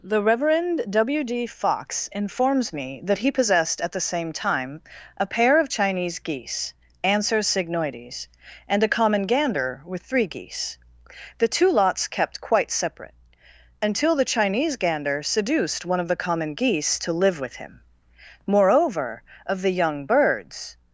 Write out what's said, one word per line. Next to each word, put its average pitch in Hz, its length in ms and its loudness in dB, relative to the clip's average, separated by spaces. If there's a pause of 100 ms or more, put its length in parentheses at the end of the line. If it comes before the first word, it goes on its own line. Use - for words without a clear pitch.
The 208 200 0
Reverend 311 640 2
W 240 340 2
D. 240 220 -2
Fox - 600 -4
informs 254 680 0
me 135 300 -8
that 196 160 0
he 240 100 0
possessed 196 520 2
at 170 100 -4
the 185 100 -4
same 165 320 -4
time 147 480 -4 (360)
a 196 100 -2
pair 254 320 4
of 294 100 0
Chinese 185 520 -2
geese - 520 -6 (320)
(Anser 208 360 2
cygnoides), 160 880 -4 (420)
and 208 120 2
a 214 60 4
common 208 380 2
gander 175 580 0
with 175 180 -8
three 254 240 0
geese. - 520 -10 (600)
The 226 120 2
two 370 200 4
lots 202 380 2
kept - 320 -2
quite - 320 0
separate, - 420 -6 (680)
until 285 340 2
the 269 80 2
Chinese 240 540 0
gander 147 440 0
seduced 214 640 -2
one 180 160 0
of 170 80 -4
the 175 140 -2
common 165 320 -2
geese 160 460 0
to 175 120 -4
live 170 300 2
with 123 160 -8
him. - 240 -14 (680)
Moreover, 196 720 4 (260)
of 190 140 -2
the 190 100 2
young 156 340 0
birds 170 720 0 (160)